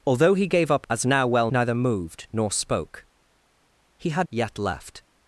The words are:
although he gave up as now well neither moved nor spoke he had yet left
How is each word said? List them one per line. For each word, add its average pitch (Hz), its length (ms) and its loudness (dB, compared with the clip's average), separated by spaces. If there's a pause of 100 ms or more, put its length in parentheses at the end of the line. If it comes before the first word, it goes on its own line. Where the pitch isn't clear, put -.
although 147 280 4
he 196 140 2
gave 165 240 2
up 139 180 0
as - 160 -2
now 135 220 2
well 117 240 2
neither 120 240 0
moved 113 580 -2
nor 110 180 0
spoke - 540 -6 (920)
he - 120 -6
had 165 220 -2
yet 113 280 -4
left 95 440 -6 (260)